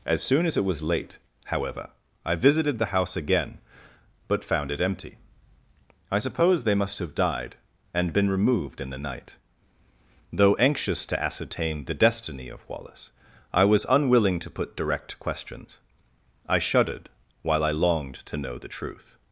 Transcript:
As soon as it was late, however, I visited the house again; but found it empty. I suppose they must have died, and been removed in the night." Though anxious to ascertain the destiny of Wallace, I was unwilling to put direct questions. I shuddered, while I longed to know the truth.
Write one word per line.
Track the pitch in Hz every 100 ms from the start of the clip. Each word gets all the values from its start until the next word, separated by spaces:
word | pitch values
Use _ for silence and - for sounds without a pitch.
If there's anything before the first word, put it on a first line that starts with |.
As | - 82
soon | - 143 175
as | -
it |
was | 95 78
late, | 78 85 - - _ _ -
however, | 78 67 - - _ _ _
I | -
visited | 85 123 151 147 113
the | 107
house | 95 90 92
again; | 76 92 64 57 _ - - _ _ _ _
but | 104 -
found | 82 71
it | 73
empty. | 92 95 - - - _ _ _ _ _ _ _ _
I | 107
suppose | - - 170 175
they | 113 101
must | 98 -
have | 82 -
died, | 90 65 62 - _ _ _
and | 87 87
been | 101 101
removed | 95 110 113 71 -
in | 67
the | 67
night." | 71 62 - - _ _ _ _ _ _ _ _ _
Though | 85 101 101
anxious | 131 123 - 85 -
to | -
ascertain | 76 - 80 - 80 76 73
the | 78
destiny | 113 - - 69 64
of | 55 -
Wallace, | - - - - _ _ - _
I | 90
was | 101 104 -
unwilling | 135 139 123 101 87
to | -
put | - 85 -
direct | 76 73 - -
questions. | 80 76 - 57 - - _ _ _ _ _ _ -
I | -
shuddered, | - 127 101 64 - _ _ _
while | 80 78
I | 78
longed | 76 87 82 69 65 -
to | 76
know | 67 60
the | 60
truth. | - 71 50 - _ _